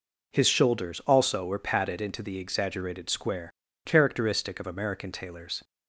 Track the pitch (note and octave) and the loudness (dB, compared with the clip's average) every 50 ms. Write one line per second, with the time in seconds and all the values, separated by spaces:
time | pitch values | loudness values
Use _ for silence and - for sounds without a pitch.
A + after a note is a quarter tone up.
0 | _ _ _ _ _ _ - D3 B2+ - - - C#3+ B2 A#2+ A2 F#2 E2+ E2 - | _ _ _ _ _ _ 2 2 4 4 4 6 4 4 4 2 -2 -8 -8 -4
1 | - - C3+ C3+ B2+ - - G2 F#2 F2+ G2 G2+ - - - G#2 G2 F#2+ F2+ F#2 | 4 6 6 6 6 4 0 -2 -2 -2 -4 -4 -2 0 0 0 0 0 -2 -4
2 | G#2+ G2+ - - G#2 G#2 F#2+ F#2+ F2+ - - - G2+ F#2+ - F#2+ F#2 F2+ F2 F2+ | -4 -6 -4 -6 -8 -6 -6 -6 -6 -4 -2 -2 -2 -2 -2 -4 -4 -4 -6 -6
3 | E2+ - - - - A#2 G2 F2+ E2+ E2 _ _ _ _ _ _ _ - - D#3+ | -4 -6 -6 -4 -2 -4 -4 -4 -6 -12 _ _ _ _ _ _ _ 4 4 6
4 | D3 C3 - - A2+ A2 G2+ - - - F2+ - F#2 F2+ F2 F#2+ G#2 G#2 F#2+ - | 6 4 2 0 0 0 0 0 -4 -6 -8 -6 -8 -8 -6 -4 -4 -4 -4 -4
5 | - F#2 E2+ - G2 F2+ F2 E2+ E2+ F2 - - - _ _ _ _ | -8 -10 -8 -8 -10 -10 -10 -14 -10 -10 -10 -10 -10 _ _ _ _